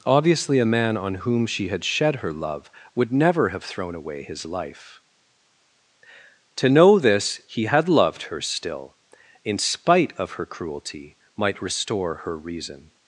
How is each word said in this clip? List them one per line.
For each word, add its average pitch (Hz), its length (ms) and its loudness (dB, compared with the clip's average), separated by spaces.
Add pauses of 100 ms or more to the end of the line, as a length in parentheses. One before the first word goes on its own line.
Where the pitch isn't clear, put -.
Obviously 147 540 4
a 120 60 4
man 113 320 2
on 95 180 -4
whom 117 300 0
she 104 220 -6
had 90 160 -4
shed 151 340 0
her 87 160 -6
love 78 380 -8 (240)
would 120 160 0
never 151 380 2
have 92 140 -8
thrown 90 320 -8
away 73 280 -10
his 78 220 -12
life! 80 560 -10 (1600)
To 135 120 2
know 180 300 8
this 104 480 2
he - 180 -4
had 151 240 2
loved 101 340 4
her 76 180 -8
still, 71 540 -8 (500)
in 104 140 -2
spite - 580 2
of 92 160 -6
her 87 120 -8
cruelty, 76 720 -12 (180)
might 101 260 -2
restore 92 540 -4 (100)
her 85 120 -6
reason. 80 540 -12 (160)